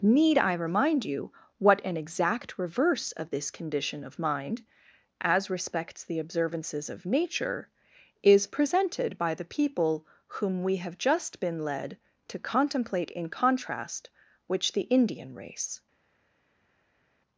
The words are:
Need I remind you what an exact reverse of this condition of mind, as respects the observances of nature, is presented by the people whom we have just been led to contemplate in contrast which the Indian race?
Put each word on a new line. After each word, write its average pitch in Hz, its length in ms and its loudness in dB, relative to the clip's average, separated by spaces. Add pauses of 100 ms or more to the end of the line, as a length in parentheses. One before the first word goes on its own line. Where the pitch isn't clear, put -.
Need 285 360 6
I 185 160 4
remind 202 520 0
you 139 260 -4 (280)
what 196 260 6
an 185 100 -2
exact 170 600 -2
reverse 240 540 0
of 160 180 -8
this 143 220 -6
condition 147 520 -6
of 135 140 -12
mind, 151 460 -2 (580)
as 190 280 2
respects - 540 -4
the 165 140 -4
observances 160 720 -4
of 104 160 -10
nature, 208 640 -2 (540)
is 202 240 8
presented 294 720 0
by 165 160 -2
the 170 100 -6
people 170 600 0 (220)
whom 185 360 -2
we 190 140 0
have 175 200 -8
just - 420 0
been 165 240 -4
led 143 340 -6 (320)
to - 100 -10
contemplate 247 720 0
in 170 160 -6
contrast 202 840 -2 (380)
which - 240 -2
the 202 120 0
Indian 220 500 2
race? - 480 -12 (1600)